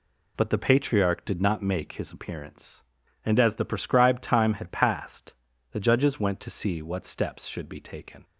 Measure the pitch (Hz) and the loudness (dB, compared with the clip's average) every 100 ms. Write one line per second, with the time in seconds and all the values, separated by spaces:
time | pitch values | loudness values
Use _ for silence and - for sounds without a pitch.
0 | _ _ _ - 110 107 - 135 - 107 | _ _ _ -4 0 0 4 4 4 4
1 | 90 87 - 90 98 107 98 92 76 - | 4 2 -2 0 2 2 0 -2 -4 -8
2 | 92 - - 82 73 - - - _ _ | -8 -8 -8 -8 -10 -14 -20 -20 _ _
3 | _ _ 110 107 117 - - - - 127 | _ _ 0 4 2 0 -4 -4 2 4
4 | 123 123 - 120 110 104 104 - 120 98 | 4 2 0 2 2 0 -6 0 0 0
5 | - - - _ _ _ _ 110 104 120 | -10 -18 -20 _ _ _ _ -2 2 4
6 | 143 - 101 95 - - 104 85 78 90 | 2 2 -2 -2 -8 -4 -4 -4 -4 -6
7 | - - 90 - - - 78 78 - 78 | -8 -4 -4 -4 -10 -10 -10 -12 -12 -14
8 | - 71 - | -14 -20 -20